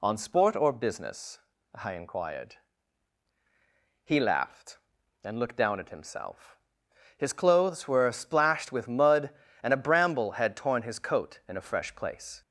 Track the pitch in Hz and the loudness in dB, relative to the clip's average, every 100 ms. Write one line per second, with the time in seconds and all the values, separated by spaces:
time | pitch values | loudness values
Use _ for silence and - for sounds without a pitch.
0 | 101 107 - 175 202 214 147 120 117 - | 0 -2 0 4 4 4 0 2 -4 -4
1 | 64 - - - _ _ _ - 107 90 | -10 -10 -16 -16 _ _ _ -10 -8 -8
2 | 85 92 80 69 - - _ _ _ _ | -8 -6 -6 -8 -12 -20 _ _ _ _
3 | _ _ _ _ _ _ _ _ _ _ | _ _ _ _ _ _ _ _ _ _
4 | - 151 110 73 - - - - _ _ | 0 2 4 2 -2 -8 -20 -20 _ _
5 | _ _ 101 113 120 - 107 98 92 78 | _ _ -8 -6 -6 0 0 0 -8 -14
6 | - - 50 - - _ _ _ _ _ | -12 -12 -12 -14 -20 _ _ _ _ _
7 | _ _ 143 - 180 175 190 160 - 131 | _ _ -6 2 4 6 4 -4 0 2
8 | 123 113 - 156 156 156 - 127 120 120 | 2 0 0 2 4 2 -2 -6 -4 4
9 | 147 151 135 - _ _ 117 135 135 165 | 4 4 0 -14 _ _ 0 0 4 4
10 | 175 143 107 107 113 98 139 123 113 110 | 4 2 -2 0 -2 0 -2 -2 -4 -10
11 | - 139 76 - - 95 - 95 - - | -2 -2 -2 -16 -10 -10 -4 -4 -4 -8
12 | 90 - - - _ | -8 -8 -16 -16 _